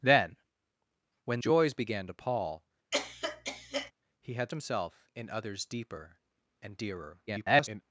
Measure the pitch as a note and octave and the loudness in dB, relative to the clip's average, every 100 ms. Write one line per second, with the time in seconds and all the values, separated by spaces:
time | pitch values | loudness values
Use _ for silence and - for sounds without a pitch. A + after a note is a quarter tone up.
0 | B2+ C#3 F2 E2 _ _ _ _ _ _ | 10 8 6 -6 _ _ _ _ _ _
1 | _ _ - A#2+ D3 D#3+ D#3+ C3 A2+ G#2 | _ _ -4 0 4 6 4 2 -4 -4
2 | F#2 F2+ B2+ A#2+ E2+ D#2 _ _ _ C#4+ | -6 -6 -2 -2 -2 -6 _ _ _ -4
3 | - - - - - - - C#4+ - _ | -4 -8 -8 -6 -12 -12 -6 -6 -6 _
4 | _ _ - A#2+ A#2+ D#3+ - A2+ E2+ _ | _ _ -8 -4 -4 -4 -4 -2 -2 _
5 | _ - A2+ A2 A2 G2+ - A#2+ A2+ D#2+ | _ -14 -8 -6 -6 -8 -6 -8 -8 -12
6 | D#2+ E2 _ _ _ _ G#2 G2+ G#2+ F2+ | -14 _ _ _ _ _ -16 -8 -6 -6
7 | D2+ D#2+ - G#2 G2+ A2+ C#3+ G#2 _ | -10 -14 -8 -6 4 4 4 -10 _